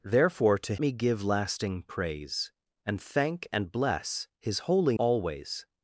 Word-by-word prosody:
Therefore 110 - +5
to 105 - -3
me 145 -2 +2
give 120 -3 0
lasting 100 -2 -1
praise, 75 -6 -4 0.3
And 105 -2 -2
thank 150 - -1
and 100 -5 -1
bless - - -1
his 105 -2 -2
holy 170 -10 +3
always. 120 0 0
105 Hz, 135 wpm, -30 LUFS, 100-130 Hz, 0.3 s, Therefore